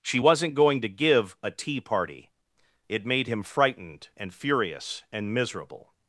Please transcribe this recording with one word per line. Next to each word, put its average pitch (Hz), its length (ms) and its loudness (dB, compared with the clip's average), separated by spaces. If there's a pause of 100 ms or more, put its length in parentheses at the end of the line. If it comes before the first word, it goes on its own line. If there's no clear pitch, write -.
She - 180 -2
wasn't 151 360 4
going 143 280 4
to 113 60 -4
give 113 560 2
a 104 60 -4
tea 139 300 -8
party. 80 500 -4 (580)
It 107 180 -4
made 127 220 -2
him 110 160 -4
frightened 92 720 -2
and 95 180 -10
furious 110 800 -4
and 104 220 -6
miserable. 95 580 -6 (160)